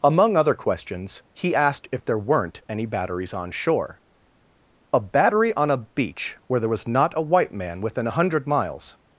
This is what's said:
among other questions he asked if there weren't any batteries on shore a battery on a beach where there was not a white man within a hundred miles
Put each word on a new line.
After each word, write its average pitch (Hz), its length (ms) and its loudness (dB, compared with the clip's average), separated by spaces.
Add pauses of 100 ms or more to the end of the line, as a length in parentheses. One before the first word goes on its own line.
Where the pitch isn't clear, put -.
among 180 320 6
other 151 200 4
questions - 680 -6 (120)
he 175 180 -2
asked 143 380 0
if 123 140 -6
there 117 120 0
weren't 107 500 -2
any 110 200 -4
batteries 92 460 -4
on 90 180 -8
shore 120 500 -2 (920)
a 123 60 4
battery 202 540 2
on 147 180 0
a 139 60 2
beach 110 600 -6 (100)
where 127 120 2
there 113 100 0
was 113 180 -2
not 131 280 2
a 165 60 0
white 160 320 2
man 90 280 -6
within 113 260 -4
a 117 40 0
hundred 160 380 0
miles 107 500 -2 (200)